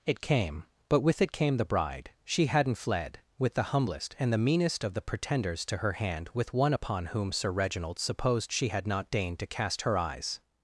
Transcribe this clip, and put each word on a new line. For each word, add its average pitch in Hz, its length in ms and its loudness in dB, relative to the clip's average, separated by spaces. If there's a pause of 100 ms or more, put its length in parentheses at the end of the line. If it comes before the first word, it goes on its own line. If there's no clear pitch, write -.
It - 160 0
came. 82 440 0 (240)
But 143 120 6
with 156 200 4
it 190 100 2
came 143 260 2
the 113 80 2
bride. 73 460 0 (140)
She 165 220 2
hadn't 135 280 4
fled, 87 440 -4 (180)
with 127 160 0
the 117 180 0
humblest 113 480 0
and 123 140 2
the 113 40 4
meanest 160 460 2
of 101 100 -2
the - 80 -2
pretenders 107 640 -2
to 117 120 -2
her 101 160 0
hand 85 400 -4
with 120 200 -2
one 139 200 4
upon 92 360 -2
whom 101 240 -2
Sir 98 200 -2
Reginald 90 480 -2
supposed 120 520 0
she - 180 -2
had 98 180 -2
not 98 220 -2
deigned 90 300 -2
to 92 60 -6
cast - 360 -4
her 107 160 0
eyes. 87 420 -4 (240)